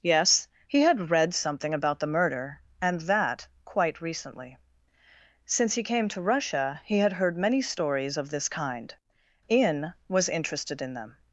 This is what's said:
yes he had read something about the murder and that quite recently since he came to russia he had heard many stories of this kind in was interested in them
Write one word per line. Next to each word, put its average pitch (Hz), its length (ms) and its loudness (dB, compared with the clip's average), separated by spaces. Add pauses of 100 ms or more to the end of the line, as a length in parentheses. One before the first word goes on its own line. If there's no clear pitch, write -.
yes 170 460 4 (200)
he 285 160 4
had 226 280 4
read 165 240 4
something 151 400 -2
about 147 240 0
the 151 80 -2
murder 147 540 -2 (200)
and 180 200 0
that 165 460 0 (180)
quite 170 360 0
recently 135 560 -10 (880)
since 226 300 0
he 233 80 -2
came 226 260 0
to 202 120 -6
russia 156 640 -2
he 208 140 0
had 202 140 4
heard 175 240 0
many 226 240 2
stories 143 560 -2
of 143 140 -6
this 147 180 -4
kind 127 460 -6 (540)
in 175 440 2 (140)
was 185 220 2
interested 151 520 -6
in 131 120 -6
them 117 240 -12 (160)